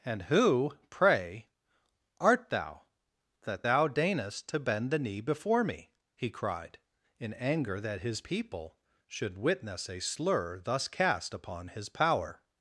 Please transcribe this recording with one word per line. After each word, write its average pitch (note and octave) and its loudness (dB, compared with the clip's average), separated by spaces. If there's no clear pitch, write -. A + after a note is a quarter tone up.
"And A2 -4
who, D3 4
pray, A2 2
art A#3 6
thou, D2+ -2
that G2+ -6
thou C3+ 6
deignest C#3+ 0
to D#3 -2
bend B2 0
the D#3 0
knee G#2 -4
before G3 0
me?" A2+ -6
he B2 -4
cried, E2+ -6
in A2 -6
anger B2 -2
that G#2 -4
his A2 -4
people F#2+ -8
should F#2+ -6
witness A2+ -4
a F#2 -10
slur G2+ -2
thus B2 -2
cast D#3+ -2
upon F2+ -10
his G#2 -10
power. A#2+ 0